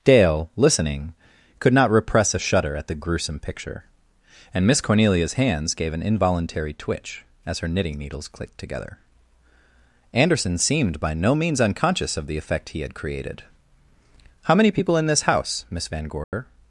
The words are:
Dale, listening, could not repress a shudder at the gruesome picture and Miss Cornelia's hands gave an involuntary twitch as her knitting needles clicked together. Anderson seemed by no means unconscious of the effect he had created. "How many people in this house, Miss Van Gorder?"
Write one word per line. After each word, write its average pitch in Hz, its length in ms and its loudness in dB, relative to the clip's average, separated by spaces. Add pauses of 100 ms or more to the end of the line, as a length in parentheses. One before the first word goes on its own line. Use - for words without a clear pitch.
Dale, 87 520 6
listening, 80 580 0 (460)
could 123 140 4
not 127 180 6
repress 110 420 4
a 92 60 -2
shudder 78 360 0
at 73 120 -8
the 85 80 -4
gruesome 78 440 -4
picture - 460 -12 (680)
and 92 140 2
Miss 135 140 4
Cornelia's 101 520 2
hands 87 400 -2
gave 80 200 -4
an 82 80 -4
involuntary 90 720 0
twitch - 520 -10 (200)
as 85 140 -6
her 85 100 -6
knitting 82 280 -4
needles 73 300 -10
clicked - 300 -14
together. - 400 -12 (1120)
Anderson 135 460 0
seemed 117 420 0
by 78 140 -2
no 90 200 2
means 156 280 -2
unconscious 120 560 0
of 76 100 -8
the 76 80 -6
effect 78 340 -4
he 80 120 -8
had 69 120 -8
created. - 500 -8 (1000)
"How 156 140 4
many 214 140 6
people 180 280 0
in 156 80 2
this 151 160 2
house, - 480 -2
Miss 85 180 -8
Van 78 220 -6
Gorder?" 78 380 -8 (240)